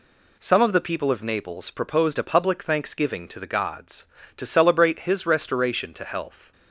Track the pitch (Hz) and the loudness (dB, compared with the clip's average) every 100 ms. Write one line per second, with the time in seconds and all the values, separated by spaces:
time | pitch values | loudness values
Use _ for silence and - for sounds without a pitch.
0 | _ _ _ _ - 185 233 185 - 165 | _ _ _ _ 4 4 6 2 0 -2
1 | 143 120 113 110 92 87 - - 117 156 | 0 0 -2 -4 -4 -10 -10 -8 -2 0
2 | 160 131 - 170 180 175 - 151 147 - | 0 -2 0 0 2 -4 -4 -4 -4 -4
3 | 147 95 85 104 95 104 92 78 - - | -4 -4 -10 -12 -4 -2 -2 -8 -16 -20
4 | - _ - - 135 165 165 165 165 160 | -20 _ -20 -12 0 4 6 6 2 2
5 | - 190 170 156 - 127 127 117 85 - | -2 -2 0 0 0 0 0 -2 -8 -12
6 | 95 98 76 - - _ _ | -8 -8 -8 -16 -20 _ _